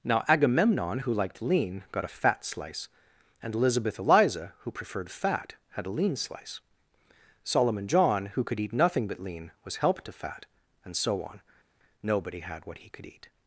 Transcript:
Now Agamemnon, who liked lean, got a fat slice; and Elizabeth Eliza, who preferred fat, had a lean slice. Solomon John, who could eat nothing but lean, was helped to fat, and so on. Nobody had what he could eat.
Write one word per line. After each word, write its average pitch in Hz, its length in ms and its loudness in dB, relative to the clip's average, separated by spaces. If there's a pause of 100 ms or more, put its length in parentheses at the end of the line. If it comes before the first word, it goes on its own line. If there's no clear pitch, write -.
Now 117 240 2
Agamemnon, 139 720 4
who 135 160 -2
liked 101 280 0
lean, 110 500 0
got 87 140 -2
a - 80 -10
fat - 320 0
slice; - 420 -10 (560)
and 113 100 -4
Elizabeth 117 460 2
Eliza, 101 600 4
who - 120 -8
preferred - 400 -8
fat, - 440 -4 (160)
had 92 160 -6
a 95 40 -4
lean 156 240 0
slice. - 460 -10 (800)
Solomon 110 440 2
John, 113 400 4
who 117 160 -2
could 107 160 -2
eat 107 140 -2
nothing 135 340 2
but 95 140 -6
lean, 82 300 -10 (140)
was - 120 -10
helped 185 280 2
to 98 80 -12
fat, - 320 -10 (400)
and 90 100 -12
so 101 280 0
on. 85 180 -12 (600)
Nobody 92 380 -2
had 82 260 -10
what 87 140 -12
he - 100 -20
could - 160 -16
eat. - 240 -20 (160)